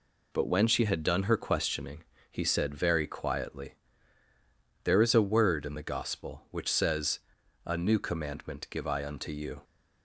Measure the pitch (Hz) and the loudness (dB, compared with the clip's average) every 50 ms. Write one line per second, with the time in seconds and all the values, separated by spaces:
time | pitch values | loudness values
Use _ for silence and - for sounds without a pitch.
0 | _ _ _ _ _ _ _ 78 - - 85 95 107 113 - - 113 107 92 82 | _ _ _ _ _ _ _ -2 0 2 4 4 4 4 4 2 2 2 0 0
1 | 76 85 85 90 95 101 113 - - - 87 76 - - - - 69 69 71 78 | 0 0 0 2 2 2 0 0 2 0 0 0 0 -4 -6 -6 -8 -10 -10 -12
2 | - _ _ _ - _ - - 87 - - 87 76 71 71 71 87 87 85 80 | -16 _ _ _ -20 _ -4 -2 -2 0 0 0 0 -2 -2 0 0 2 2 2
3 | 78 73 - - - 71 67 69 64 - - 67 69 67 - _ _ _ _ _ | 0 -2 -6 -4 -2 -2 -2 -2 -4 -6 -8 -10 -10 -10 -12 _ _ _ _ _
4 | _ _ _ _ _ _ _ _ _ _ _ _ _ _ _ _ _ 87 90 101 | _ _ _ _ _ _ _ _ _ _ _ _ _ _ _ _ _ 4 4 4
5 | 117 117 - 117 104 98 104 113 110 95 82 76 71 73 73 76 73 - 67 67 | 4 6 6 4 4 6 4 4 4 4 2 0 -2 -6 -8 -6 -6 -4 -4 -4
6 | - - - - - 73 71 76 - _ - 87 - - - - 95 85 78 78 | -4 -6 -10 -8 -8 -10 -10 -10 -14 _ -6 -4 -4 -2 0 2 2 2 2 0
7 | 76 - - - _ _ _ _ _ _ _ _ _ 85 85 85 87 104 110 104 | -2 -2 -4 -4 _ _ _ _ _ _ _ _ _ -4 -2 0 2 4 2 2
8 | - - 87 82 78 71 71 69 - - 73 71 - _ - 82 71 73 71 71 | 2 -2 -4 -2 -2 -4 -6 -8 -8 -10 -10 -10 -10 _ -6 -4 -2 -2 -2 -2
9 | 71 73 73 69 - - 76 73 76 69 65 71 - _ _ _ _ _ _ _ | -2 -4 -6 -6 -6 -6 -6 -4 -4 -6 -6 -8 -14 _ _ _ _ _ _ _